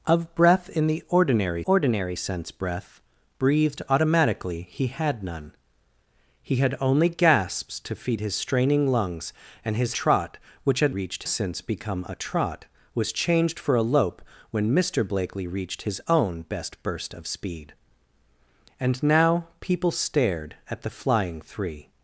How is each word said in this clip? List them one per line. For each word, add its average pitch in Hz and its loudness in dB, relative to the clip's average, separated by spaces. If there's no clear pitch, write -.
Of 170 2
breath 175 6
in 156 0
the 156 -2
ordinary 107 2
ordinary 113 2
sense 87 -6
breath, - -6
breathed 147 2
automatically 135 2
he 131 -2
had 131 -2
none. 82 -8
He 135 -2
had 127 2
only 139 2
gasps 147 0
to - -6
feed 110 -4
his 104 -4
straining 139 2
lungs, 92 -2
and 107 -2
his 117 -2
trot, 104 0
which - 0
had 147 2
reached 95 -6
since - -4
become 95 -4
a 87 -8
trot, - -4
was 110 -2
changed 165 0
for 131 0
a 117 4
lope 113 2
when 107 0
Mister 175 0
Blakely 95 -2
reached 92 -6
his 98 -4
own 101 0
best - -10
burst 87 -6
of - -14
speed. 82 -8
And 127 0
now 165 4
people 180 0
stared 87 -2
at 113 -6
the 110 -4
flying 95 0
three. 80 -8